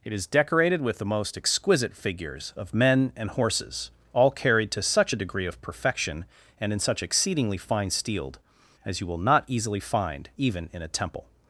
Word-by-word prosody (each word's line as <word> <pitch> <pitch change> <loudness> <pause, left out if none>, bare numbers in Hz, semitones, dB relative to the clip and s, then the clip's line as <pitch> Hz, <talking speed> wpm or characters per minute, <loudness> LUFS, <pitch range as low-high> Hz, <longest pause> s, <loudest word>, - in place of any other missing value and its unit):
It 105 - -8
is 95 -4 -4
decorated 165 +4 +4
with 115 -4 -2
the 110 - -6
most 105 -1 -2
exquisite - - +2
figures 75 -7 -7
of 100 -4 -11
men 130 +3 +5
and 110 -3 -6
horses, - - -1 0.2
all 135 - +6
carried 115 -6 +2
to 105 - -2
such 200 - +4
a - - 0
degree 95 -2 -4
of 85 - -8
perfection, 80 +3 -3 0.4
and 105 - -2
in 105 - -2
such 95 - 0
exceedingly 135 - +2
fine 100 +1 -2
steeled, 65 -5 -3 0.5
as 95 -2 -4
you 100 - -6
will 85 -1 -5
not 140 - +5
easily 110 -5 -2
find 95 - -3
even 95 - -2
in 90 - -10
a 80 - -9
temple. - - -5
105 Hz, 190 wpm, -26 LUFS, 90-130 Hz, 0.5 s, all